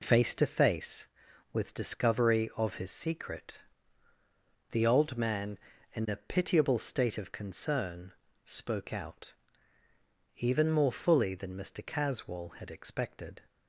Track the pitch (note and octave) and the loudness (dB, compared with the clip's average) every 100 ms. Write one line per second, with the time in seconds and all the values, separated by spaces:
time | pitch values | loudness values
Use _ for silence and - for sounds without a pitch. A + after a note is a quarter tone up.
0 | - A#2+ A#2+ - D3 - C3+ E2+ - - | 6 4 4 2 0 4 4 4 -4 -8
1 | - _ - - _ A2+ G2+ - G#2 - | -12 _ -20 -20 _ -4 -4 -4 -4 2
2 | A#2 A2+ A#2 A2+ A2+ - A2 - F#2+ - | 2 4 4 4 0 -2 -2 -2 -6 -4
3 | D#3+ E3 - E2 - - - _ _ _ | -4 -4 -6 -10 -10 -20 -20 _ _ _
4 | _ _ _ _ _ _ _ A#2 A2+ C3 | _ _ _ _ _ _ _ 2 4 4
5 | D3+ A#2+ A#2 G#2 G2+ G2+ - - _ - | 4 0 0 0 -4 -8 -16 -20 _ -4
6 | A2 G2+ _ - F3+ E3 C#3+ A#2+ - - | -2 -4 _ -2 2 2 4 0 0 0
7 | B2 - F#2+ - G#2 - - C#3+ F#2 F2 | 0 -2 -8 -8 -8 -6 -2 -2 -2 -6
8 | F#2 - _ _ - - - G#2+ - G#2 | -14 -18 _ _ -10 -8 -4 -4 -4 -8
9 | D#2+ - - _ _ _ _ _ _ _ | -8 -12 -20 _ _ _ _ _ _ _
10 | _ _ _ - B2 B2+ D#3+ D#3 C#3 - | _ _ _ -4 0 2 2 4 2 2
11 | - D#3 G2 F#2 F#2 F#2 F#2+ - - - | 4 4 4 -2 -6 -6 -8 -10 -6 -4
12 | D3 B2+ - F2+ F2 - E2 E2 - - | -2 -4 -6 -8 -8 -10 -12 -10 -8 -6
13 | B2 - E2 F2+ _ _ | -6 -8 -12 -14 _ _